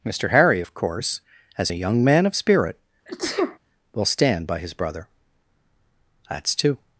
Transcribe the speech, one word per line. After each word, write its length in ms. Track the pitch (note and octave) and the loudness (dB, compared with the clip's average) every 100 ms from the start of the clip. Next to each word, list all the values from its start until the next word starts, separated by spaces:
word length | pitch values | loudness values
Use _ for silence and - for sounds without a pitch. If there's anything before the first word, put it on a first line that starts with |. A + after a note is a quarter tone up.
Mister 260 | A2+ - F#2+ | -8 -6 2
Harry, 320 | B2+ E3+ F#2+ | 4 6 2
of 160 | F2 | -4
course, 460 | - F#2 F2 - - _ _ _ - | -6 -6 -4 -8 -10 _ _ _ -6
as 140 | F#2+ | -4
a 60 | |
young 300 | F2 F2+ A#2+ | -2 0 2
man 220 | B2+ D3+ | 4 4
of 100 | F#3+ | 2
spirit, 440 | - - F#3+ E2+ - _ _ - - D#4+ - E4 - _ _ _ | 0 2 2 2 -6 _ _ -16 -10 -6 -2 -4 -6 _ _ _
will 120 | - G2+ | -4 -2
stand 400 | - C#3 F2 D#2+ | 2 2 2 -4
by 120 | E2+ | -6
his 160 | F2 | -8
brother. 340 | - E2 D#2+ - _ _ _ _ _ _ _ _ _ _ _ _ | -6 -6 -6 -14 _ _ _ _ _ _ _ _ _ _ _ _
That's 260 | D2 - | -8 -6
two. 240 | - D3 C3+ _ | 0 0 -2 _